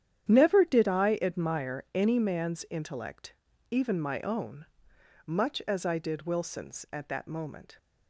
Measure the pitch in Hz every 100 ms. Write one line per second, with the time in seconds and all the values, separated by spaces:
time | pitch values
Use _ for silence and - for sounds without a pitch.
0 | _ _ - 233 320 403 349 247 208 185
1 | 202 220 185 175 165 160 131 131 - 185
2 | 208 240 208 175 170 170 - 165 151 131
3 | 107 - - _ _ _ _ 240 254 180
4 | 147 135 - 226 113 139 160 _ - -
5 | _ - - 170 262 - - 196 175 165
6 | 160 156 156 175 170 - 69 - - 151
7 | - 135 - 160 156 - - - _ _